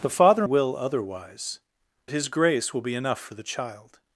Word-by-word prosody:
The - - -1
Father 205 +3 +7
will 140 -8 +2
otherwise, 95 -8 -6 0.5
his 145 -1 -2
grace 160 -7 +2
will 120 - -3
be 125 0 -4
enough 125 -1 -2
for - - -13
the 110 +1 -14
child. 110 -3 -9
130 Hz, 175 wpm, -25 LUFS, 110-150 Hz, 0.5 s, Father